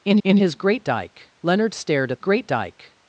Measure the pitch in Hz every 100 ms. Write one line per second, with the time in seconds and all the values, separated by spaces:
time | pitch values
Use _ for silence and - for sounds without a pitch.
0 | 202 208 196 202 190 151 190 214 - 113
1 | 87 _ - _ 165 190 220 - - 143
2 | 131 127 190 196 - 123 92 _ - _